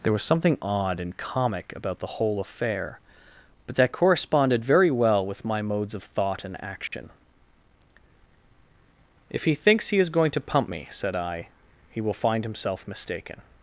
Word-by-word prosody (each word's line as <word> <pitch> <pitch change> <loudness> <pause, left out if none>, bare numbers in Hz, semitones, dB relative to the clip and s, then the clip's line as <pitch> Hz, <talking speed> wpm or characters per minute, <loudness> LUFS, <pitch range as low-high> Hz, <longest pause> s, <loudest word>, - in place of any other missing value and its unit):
There 110 - +2
was 105 - 0
something 165 -2 +4
odd 100 -2 -2
and 90 0 -8
comic 125 -4 -3
about - - -6
the - - -8
whole 105 -2 0
affair; 95 - -5 0.7
but - - -9
that 130 -1 +5
corresponded 140 -9 +3
very 175 +7 +6
well 115 -7 +3
with 100 +2 -8
my 110 -1 -2
modes 105 0 -3
of 105 - -8
thought 95 0 -3
and 95 -1 -10
action. - - -9 2.2
"If - - -5
he 160 - +3
thinks 210 +9 +5
he 205 - +3
is 185 -2 +4
going 165 -2 +3
to 150 0 -2
pump 135 -7 0
me," 80 -5 -9
said - - -1
I, 85 -1 -6 0.4
"he 115 - -7
will 105 -1 -1
find 110 +2 -1
himself 105 -4 -4
mistaken. - - -4
110 Hz, 165 wpm, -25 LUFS, 100-145 Hz, 2.2 s, very